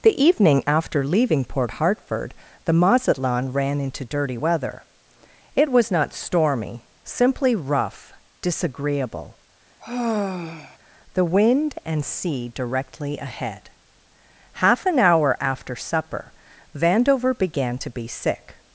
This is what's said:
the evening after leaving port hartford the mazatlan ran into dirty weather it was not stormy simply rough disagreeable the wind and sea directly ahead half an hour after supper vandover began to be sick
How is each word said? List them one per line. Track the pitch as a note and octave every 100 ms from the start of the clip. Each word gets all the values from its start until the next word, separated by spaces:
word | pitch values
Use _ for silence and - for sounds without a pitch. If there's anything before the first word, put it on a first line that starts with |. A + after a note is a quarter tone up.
the | A3+ -
evening | G3 - F#3+ C#3
after | - D3+ - D3
leaving | C#3 F#3 B3 C#3
port | B2+ - B2
hartford | - D#3+ G#3+ - A2+ A#2 - - -
the | -
mazatlan | E3 F3+ B3 - C#3 B2+ B2 C3
ran | C3+ C#3 C#3+
into | C#3 -
dirty | B2 C#3+ C#3
weather | A#2+ D#3 E3+ C3 - - _ _ _ - _ _
it | - D#4
was | B3 A3
not | F3 C#3
stormy | - - F3 D#3 C3 G#2+ A#2+ _ _
simply | - - B3 C4 C4
rough | A3 C3+ C#3+ G2+ - - - _ _
disagreeable | F3+ - D3 B2 D3 C#3+ B2 D#2 - - _ _ _ _ - B3 A#3 G#3+ G3 F3+ E3 D#3+ C#3+ - _ - -
the | F#3
wind | F3 F#3 A3 C4 D4+ -
and | D#3+ D#3
sea | D3 - F3+ C#3 A#2+
directly | A#2 B2 C3 C#3 - C#3+ D3
ahead | B2 - B2 G2+ - _ _ _ _ _ _ _ _
half | - F#3+ B3 F#4+
an | D4+
hour | F#3+ E3 D3 -
after | C#3 C3+ -
supper | B2 - D#3+ - - - - - - - C#3+
vandover | E3 G3+ B3 C4+ B3+ B3
began | F#3 C#3+ B2 B2
to | -
be | A#2+ A#2
sick | - D#3 - - - _